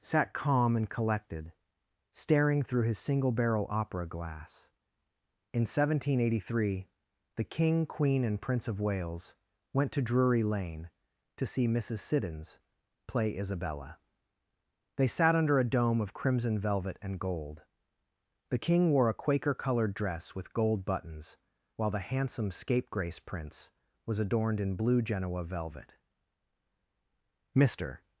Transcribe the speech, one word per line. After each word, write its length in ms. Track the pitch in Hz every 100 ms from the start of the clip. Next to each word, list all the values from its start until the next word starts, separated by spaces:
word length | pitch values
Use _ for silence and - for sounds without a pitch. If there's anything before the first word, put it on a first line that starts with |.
sat 320 | - 156 -
calm 420 | - 143 131 120
and 140 | 117 107
collected, 640 | - 110 107 _ 80 80 _ _ _ _ _ _
staring 520 | - - 147 147 147
through 240 | - 123 117
his 100 | 107
single 340 | - 139 131
barrel 360 | 117 117 110 -
opera 380 | 107 107 90 85
glass. 640 | 85 82 78 76 - - _ _ _ _ _ _ _ _
In 120 | 117
seventeen 540 | 117 - 147 151 143 131
eighty 380 | 120 110 - 117
three 300 | 104 95 92 _ _ _ _ -
the 60 |
king, 400 | 110 - 160 165
queen, 400 | 160 - 143 135
and 160 | 120 104
Prince 260 | - 123 -
of 140 | 101
Wales 540 | 104 98 85 85 - - _ _ _
went 180 | 135 143
to 80 | 147
Drury 420 | 117 123 127 120
Lane 460 | 107 104 90 80 85 _ _ _ _ -
to 80 |
see 200 | 127 -
Missus 360 | 120 117 - 113
Siddons 580 | - 147 95 78 78 - _ _ _ _ -
play 300 | 123 110 76
Isabella. 640 | 98 92 85 73 71 - _ _ _ _ _ _ _ _ _ -
They 100 | 131
sat 260 | - 165
under 240 | 165 156 143
a 120 | 123
dome 320 | 127 120 117
of 120 | 104
crimson 460 | - 139 127 117 107
velvet 400 | 104 101 92 -
and 180 | 95 95
gold. 440 | 92 87 73 76 _ _ _ _ _ _ _ _ _
The 100 | 123
king 320 | - 175 175
wore 160 | 139 117
a 80 |
Quaker 380 | 107 - 143 147
coloured 400 | 135 135 120 110
dress 420 | 98 101 82 -
with 180 | - -
gold 300 | - 110 107
buttons, 540 | 92 92 82 78 - - _ _ _ -
while 140 | 107
the 80 | 98
handsome 520 | - 135 135 - 104
scapegrace 680 | - - 123 - 101 87 -
prince 520 | - 90 76 - - _ _ _
was 140 | - 107
adorned 400 | 101 117 110 104
in 160 | 98
blue 260 | 92 113 123
Genoa 420 | 113 98 92 90
velvet. 500 | 85 87 82 76 - - _ _ _ _ _ _ _ _ _ _ _ _ _ _ _
Mister. 460 | 131 139 - 71 64 _ _